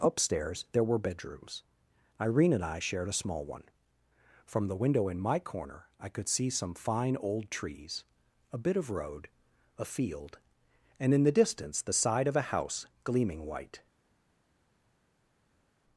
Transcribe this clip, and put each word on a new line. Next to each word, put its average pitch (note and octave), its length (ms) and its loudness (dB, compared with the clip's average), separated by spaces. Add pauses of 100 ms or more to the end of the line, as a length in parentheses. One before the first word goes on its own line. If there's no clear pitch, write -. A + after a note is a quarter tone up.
Upstairs - 680 0
there A2+ 120 4
were A2+ 140 2
bedrooms. F2+ 640 -6 (580)
Irene C3 340 6
and F#2 120 2
I D#2+ 140 -4
shared F#2 300 -2
a G2+ 40 -4
small D#2 320 -4
one. C#2 200 -10 (800)
From G#2+ 200 -2
the F#2+ 80 -2
window A#2 320 2
in F2+ 120 -4
my A2+ 180 0
corner D2 480 -8 (140)
I G2 100 -10
could - 180 -6
see B2+ 220 0
some F#2+ 240 -4
fine A#2+ 440 0
old G#2 340 -4
trees, - 520 -8 (480)
a - 60 -6
bit F3 200 0
of D#3 120 -4
road, D2 400 -6 (480)
a A2 80 -6
field, D2 540 -6 (600)
and C3+ 140 4
in C#3+ 100 6
the C#3+ 160 6
distance - 440 0
the G2+ 100 -4
side A#2+ 340 4
of C#3+ 80 0
a C#3 140 2
house - 380 -2 (160)
gleaming G#2 420 0
white. - 360 -10 (2250)